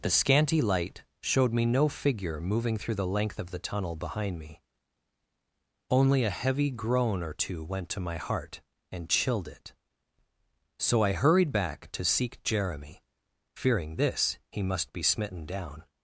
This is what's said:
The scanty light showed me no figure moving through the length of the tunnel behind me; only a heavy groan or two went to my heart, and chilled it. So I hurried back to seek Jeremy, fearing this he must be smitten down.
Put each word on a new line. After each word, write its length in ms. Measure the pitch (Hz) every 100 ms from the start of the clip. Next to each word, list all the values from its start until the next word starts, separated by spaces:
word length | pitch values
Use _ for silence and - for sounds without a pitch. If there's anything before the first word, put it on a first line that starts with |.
The 80 | 87
scanty 520 | - - 139 151 160
light 420 | 113 92 87 - - _
showed 320 | - 135 127
me 120 | 117
no 220 | 117 123 151
figure 540 | - 143 113 87 78
moving 340 | 87 110 117
through 200 | 110 -
the 100 | 98
length 320 | 92 101 107 -
of 140 | 87
the 80 | 90
tunnel 360 | - 104 92
behind 440 | 80 82 110 101 85
me; 220 | 76 76 _ _ _ _ _ _ _ _ _ _ _ _ _
only 320 | 127 135 139
a 80 | 113
heavy 400 | 90 131 135 147
groan 500 | 120 107 127 120 95
or 140 | 82
two 280 | - - 87
went 240 | 78 95 87
to 100 | -
my 180 | 90 82
heart, 440 | - 101 - - _ _ _
and 180 | 90 80
chilled 380 | - - 113 82
it. 260 | - - _ _ _ _ _ _ _ _ _ _ -
So 240 | - 117
I 100 | 101
hurried 400 | 87 135 185 165
back 400 | 107 87 76 -
to 140 | - -
seek 360 | - 123 -
Jeremy, 580 | - 110 95 73 73 80 _ _ _ _ _
fearing 440 | - 131 107 78 85
this 400 | 139 - - - _
he 120 | 107
must 320 | 95 90 -
be 80 | -
smitten 440 | 82 - 107 87 78
down. 380 | 95 78 73 - _